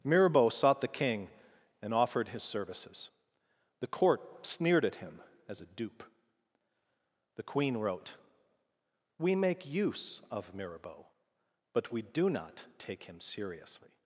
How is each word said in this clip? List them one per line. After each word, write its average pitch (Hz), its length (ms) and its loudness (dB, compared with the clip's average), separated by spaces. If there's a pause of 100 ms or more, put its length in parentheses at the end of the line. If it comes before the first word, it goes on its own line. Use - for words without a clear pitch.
Mirabeau 151 460 6
sought 139 320 4
the 123 60 -2
King 110 420 -2 (520)
and 107 120 -4
offered 117 360 2
his 113 140 -10
services. - 680 -8 (720)
The 123 60 -6
court - 580 2
sneered 165 380 4
at 98 120 0
him 80 260 -14 (260)
as 104 140 -10
a 87 40 -14
dupe. 98 380 -8 (1300)
The - 80 -10
Queen 139 340 0
wrote, 104 380 -4 (1040)
"We 180 160 2
make 185 300 0
use 151 560 -4 (100)
of 98 240 -8
Mirabeau, 85 520 -12 (680)
but - 180 0
we 117 100 -2
do 156 280 0
not 87 360 -4 (140)
take - 240 -10
him 87 180 -16
seriously." - 840 -10